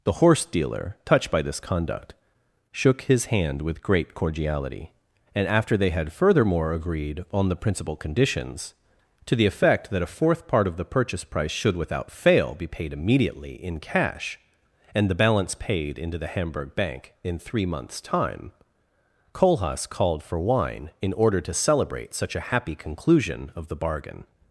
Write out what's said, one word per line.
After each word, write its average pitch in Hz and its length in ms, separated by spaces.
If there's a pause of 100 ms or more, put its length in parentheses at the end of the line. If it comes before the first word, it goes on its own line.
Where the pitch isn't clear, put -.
The 98 100
horse 165 320
dealer, 69 600
touched - 240
by 80 140
this 71 160
conduct, 82 560 (560)
shook - 320
his 127 220
hand 76 360
with 80 220
great 90 320
cordiality, 76 760 (420)
and 101 120
after 110 300
they 95 140
had 78 200
furthermore 104 640
agreed 80 580
on 98 180
the 90 60
principal 80 400
conditions, 76 800 (540)
to - 80
the 113 100
effect 127 460
that 92 100
a 85 60
fourth 160 400
part 110 180
of 85 120
the 87 80
purchase - 380
price 78 280
should 101 240
without 76 340
fail 113 460
be 87 100
paid 78 280
immediately 76 720
in 85 160
cash, - 600 (560)
and 104 120
the 92 80
balance 104 380
paid 76 460
into 85 180
the 78 100
Hamburg 76 480
bank 76 380 (100)
in 87 140
three 98 300
months' 73 340
time, 73 520 (840)
Kohlhaas 98 520
called 85 360
for 85 160
wine 80 500 (140)
in 95 100
order 101 280
to 87 120
celebrate 101 600
such - 220
a - 140
happy 101 260
conclusion 78 800
of 82 120
the 80 80
bargain. 76 500 (260)